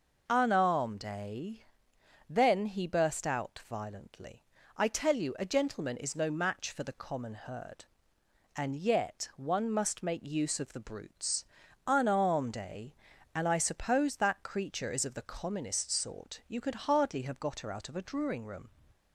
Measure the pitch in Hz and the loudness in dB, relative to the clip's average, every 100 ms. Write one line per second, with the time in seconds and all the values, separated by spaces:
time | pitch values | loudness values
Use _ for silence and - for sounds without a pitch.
0 | _ _ - 247 247 190 185 160 120 104 | _ _ 0 4 6 6 6 4 0 -2
1 | 107 101 101 110 185 220 - _ _ _ | -6 -6 -6 -6 -8 -10 -18 _ _ _
2 | _ - - 170 254 190 208 196 175 175 | _ -20 -2 4 6 6 0 -2 0 4
3 | 160 - 156 127 117 - - 110 107 101 | 2 2 -2 -2 -2 -10 -8 -6 -6 -10
4 | - - - - _ _ - - 220 - | -16 -16 -16 -16 _ _ -20 0 0 2
5 | 311 277 147 - 185 269 285 - 143 123 | 2 2 0 -2 2 2 2 -2 -4 -4
6 | 139 156 156 156 180 - - - 135 - | -6 0 0 2 0 -2 -8 -6 -8 -8
7 | - 135 120 110 - 127 - - - _ | -8 -6 -6 -10 -10 -10 -10 -14 -20 _
8 | _ _ _ _ _ - 139 143 196 214 | _ _ _ _ _ -4 -4 0 2 2
9 | 110 - - - 135 185 226 214 208 - | 2 -6 -12 -8 0 0 2 0 0 -2
10 | 180 170 139 151 151 - 139 123 110 107 | -2 -2 -2 0 0 -2 -4 -8 -10 -12
11 | 95 _ - - - - - - - 277 | -12 _ -4 -4 -6 -20 -20 -8 2 4
12 | 233 196 190 160 127 110 95 98 123 _ | 6 6 6 4 2 -4 -8 -10 -12 _
13 | - - - 160 170 170 - - - 262 | -20 -20 -8 0 2 4 2 0 2 4
14 | 294 - 202 - - 202 190 - 120 120 | 4 2 2 2 -4 -4 -4 -4 -2 -2
15 | 135 123 - - 175 202 110 - - - | -2 -4 -10 -6 -4 -4 -2 -4 -2 -4
16 | - 50 50 - _ 233 269 240 - 294 | -4 -10 -12 -16 _ -4 -4 -4 2 4
17 | 277 143 131 135 147 - 113 101 - 160 | 4 0 -6 -4 -4 -4 -8 -8 -6 -8
18 | 185 277 294 143 107 101 - _ _ _ | -6 -4 -2 -4 -6 -12 -14 _ _ _
19 | _ | _